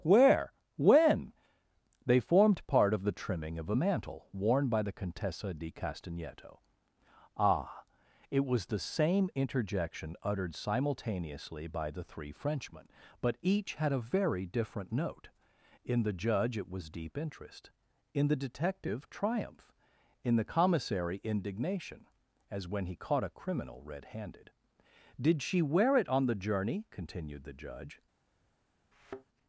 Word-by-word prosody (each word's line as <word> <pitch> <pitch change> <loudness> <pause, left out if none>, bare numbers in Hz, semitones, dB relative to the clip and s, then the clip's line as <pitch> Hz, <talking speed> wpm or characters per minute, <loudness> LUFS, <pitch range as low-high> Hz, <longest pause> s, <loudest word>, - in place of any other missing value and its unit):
"Where? 225 - +8 0.3
When?" 310 +1 +7 0.8
"They 125 0 +7
formed 190 - +5
part 100 +1 +5
of 100 - -5
the 105 - +1
trimming 80 -5 -5
of 80 - -8
a - - +1
mantle - - -1
worn 120 +8 +2
by 110 -2 +2
the 100 -2 -4
Contessa 95 +1 -5
di 80 0 -9
Castagneto." 85 -3 -9 0.7
"Ah!" - - +1 0.5
it 140 0 +3
was 125 -8 0
the 105 - -2
same 180 - +2
interjection 100 - -2
uttered 95 -5 -2
simultaneously 100 - -3
by 80 -2 -4
the 85 +3 -9
three 75 -2 -11
Frenchmen, 145 - -6 0.3
but 120 -1 0
each 195 +3 +1
had 150 -1 0
a 135 - +1
very 125 - 0
different 100 0 -4
note; - - -4 0.5
in 120 -1 +1
the 105 -1 -1
Judge 115 +5 0
it 95 -3 -5
was 90 -3 -8
deep 80 - -10
interest, 155 0 -9 0.4
in 145 0 +2
the 150 - +3
detective 140 - -4
triumph, 215 +1 -4 0.5
in 120 -1 +3
the 110 - +1
Commissary 115 - +1
indignation, 110 - -4 0.4
as 100 -3 -7
when 100 0 -3
he 90 0 -7
caught - - -1
a - - -10
criminal 65 +1 -6
red 75 -2 -12
handed. - - -12 0.7
"Did 155 -2 +3
she 180 -2 +1
wear 195 - +5
it 235 - +3
on 130 0 +2
the 120 - +1
journey?" 105 - -2
continued 80 -5 -10
the 70 0 -12
Judge. 70 +3 -13
110 Hz, 140 wpm, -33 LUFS, 90-145 Hz, 0.8 s, Where